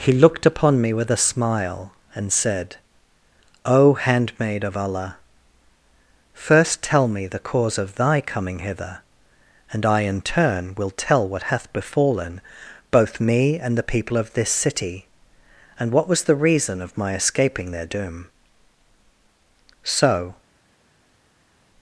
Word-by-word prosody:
He 130 - +4
looked 160 +4 +6
upon 150 -5 +3
me 115 -1 0
with 115 +2 -2
a 115 - +4
smile 100 -5 -3 0.2
and 100 -1 -3
said, 95 -6 0 0.9
"O 135 +3 +7
handmaid 115 -5 -1
of 100 -1 -5
Allah, 95 -2 -6 1.2
first 160 +1 +4
tell 145 -4 +3
me 100 -4 -5
the - - -10
cause 115 -4 -1
of 100 -2 -5
thy 150 +8 +2
coming 95 -8 -6
hither, 95 -1 -10 0.7
and 110 0 -4
I 105 -1 +3
in 100 -2 -3
turn 95 - 0
will 100 0 -5
tell 95 0 +1
what 95 0 -5
hath - - -4
befallen 100 - -2 0.5
both 110 +1 +3
me 125 +7 +2
and 120 -1 -3
the 115 - -3
people 115 0 -2
of 115 0 -3
this 115 -4 -1
city, 95 - -1 0.7
and 120 -1 -3
what 155 +5 +3
was 170 -2 +2
the 160 -2 +4
reason 145 - +1
of 90 +1 -13
my 100 -2 -3
escaping 95 -1 0
their 85 -1 -8
doom." 90 -2 -9 1.6
So 90 +1 +1
110 Hz, 135 wpm, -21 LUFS, 95-130 Hz, 1.6 s, O